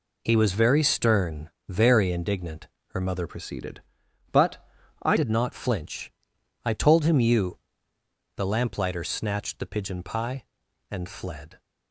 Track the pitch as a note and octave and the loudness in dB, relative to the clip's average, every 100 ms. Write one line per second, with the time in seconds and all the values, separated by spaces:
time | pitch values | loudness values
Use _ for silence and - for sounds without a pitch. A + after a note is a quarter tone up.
0 | _ _ - A2+ G#2+ F#2 A2+ D3 D3+ - | _ _ 0 2 2 4 4 4 0 0
1 | A#2 G#2+ F2 D2+ D#2+ _ - F2+ A#2 A#2+ | 2 2 2 -4 -10 _ -8 2 6 6
2 | F#2 F2 F2 G2 E2+ D#2 - _ _ F#2+ | 4 0 -2 -4 -6 -10 -16 _ _ -4
3 | F#2 F2+ E2+ - - C2+ - - _ _ | -2 -2 -6 -8 -10 -8 -8 -14 _ _
4 | _ _ _ C#3 F3 - _ _ _ _ | _ _ _ 2 2 -2 _ _ _ _
5 | - F3 C3 A2 B2 - - G#2 D#2 - | 0 0 2 0 0 -2 -2 -2 -4 -12
6 | - _ _ _ _ _ A#2+ A2 D3 E3 | -14 _ _ _ _ _ -4 2 4 4
7 | D#3 D3+ A#2 A#2 F#2 - _ _ _ _ | 4 4 4 2 0 -6 _ _ _ _
8 | _ _ _ - G2 A2 B2 - F#2 F2 | _ _ _ -6 -2 0 -2 -2 -4 -4
9 | F2 - G#2+ G2+ - - - G#2+ G2 F2+ | -8 -6 -4 -4 -6 -10 -6 -6 -4 -8
10 | - A2+ A#2 C3 _ _ _ _ _ G2 | -6 -6 -4 -8 _ _ _ _ _ -8
11 | F2+ - F#2 D2 D2+ - _ _ _ | -8 -8 -10 -10 -14 -20 _ _ _